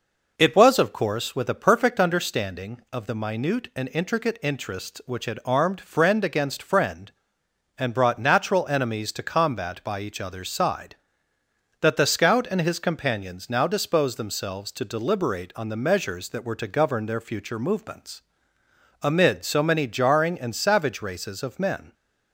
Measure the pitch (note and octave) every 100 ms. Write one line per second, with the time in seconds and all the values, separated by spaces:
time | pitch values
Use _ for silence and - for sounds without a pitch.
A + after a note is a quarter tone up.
0 | _ _ _ - D#3+ F#3 B3 A#3 C#3 -
1 | A2 A2 - C3+ A#2+ A2+ - A3+ A#3+ A#3+
2 | F3+ F3 - B2+ G2 F2+ G2 A#2+ _ B2+
3 | A2+ A2 G#2+ A2 C#3+ A#3+ - - C3 D#3
4 | F3+ A3+ A#3 A3 D3 C#3 - F#2+ - -
5 | - A#2+ - G#2+ - C3 E3+ G3 - -
6 | E3 G#3+ F#3 D3+ C#3+ - - F#3+ B2 E2
7 | G#2 _ _ _ _ _ _ - B2+ A#2
8 | B2 A#2 B2+ F#3 - F#3+ D3+ C#3+ A#2+ G#2+
9 | G#2+ - - E3 E3 G#2+ F2+ F#2 - G2+
10 | G#2 - G2 F#2 F#2 - F3 - F2+ -
11 | _ _ _ _ _ _ _ _ D#3+ D#3
12 | D3 - E3 A#3+ B3 F#3 E3 E3 - D#3+
13 | C#3 G#2+ F#2 F2+ - B2 D#3+ G3+ - E3
14 | C#3 A#2 G#2+ - G2+ F#2+ G2+ - G#2+ A2+
15 | B2 G#3 D#3+ F#2 F2+ - A2 A2 C#3+ G3
16 | - F2+ - A#2+ A#2 A2 G#2+ C#3 D3+ A#2+
17 | G#2+ A2+ - G#2 - A2+ C#3 G#3 - -
18 | - - _ _ _ _ _ _ _ _
19 | C#3+ E3 E3+ F2 - D3 D#3 D#3+ C3 A2+
20 | B2+ D3+ E3 F3 B2 G#2+ - G#3 D3 G2+
21 | G2+ F2+ - G2 C3 - F#3+ C3 D#2 _
22 | _ _ _